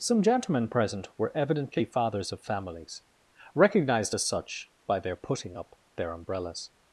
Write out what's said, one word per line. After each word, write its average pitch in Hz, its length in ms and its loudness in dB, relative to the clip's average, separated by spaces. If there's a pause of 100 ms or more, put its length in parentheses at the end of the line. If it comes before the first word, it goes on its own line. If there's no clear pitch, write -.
Some 226 220 2
gentlemen 185 440 2
present 104 480 0
were 110 220 0
evidently 143 480 0
fathers 110 460 -2
of 95 100 -10
families, 90 600 -8 (500)
recognized 139 640 4
as 107 120 -2
such - 460 -6 (160)
by 98 140 2
their 92 160 -4
putting 90 400 -6
up - 200 -14 (200)
their 85 160 -4
umbrellas. 85 580 -8 (220)